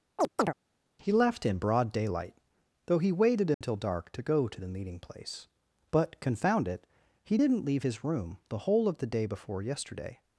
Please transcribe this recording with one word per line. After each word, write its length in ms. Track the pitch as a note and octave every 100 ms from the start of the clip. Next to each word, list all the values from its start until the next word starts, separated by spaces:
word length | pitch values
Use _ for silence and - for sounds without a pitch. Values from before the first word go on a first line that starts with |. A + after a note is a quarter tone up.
| _ - - - B3+ - _ _ _ _
"He 100 | -
left 340 | G#3+ A#3+ A#3+ A#2
in 100 | F#2
broad 360 | G#2 A#2 A#2+
daylight, 440 | A2 G#2+ F2 F2 _ _ _ _ _
though 140 | - F3
he 120 | F#3+
waited 380 | F3 A3+ A#3+ F3+
until 260 | D3 -
dark 380 | G#2+ G#2 F2 -
to 100 | -
go 240 | B2+ D#3 A#2+
to 140 | -
the 80 | F#2
meeting 300 | F#2+ F#2+ F2
place." 480 | - - - - - _ _ _ _
"But, 300 | D#3 D#3+ -
confound 480 | C3+ A2+ F#3 A3 F#2+
it, 160 | F2+ _ _ _ _
he 140 | - A3
didn't 280 | C#4+ A#3+
leave 200 | C#3+ C#3
his 200 | C3 A2
room 360 | D3 D3+ E2+ F#2+ _
the 160 | G#2+
whole 240 | - A3 G#3+
of 120 | D#3+
the 80 | A#2+
day 200 | A2+ A2
before 340 | G2+ - G2
yesterday!" 600 | G#2+ C#3 - - - - _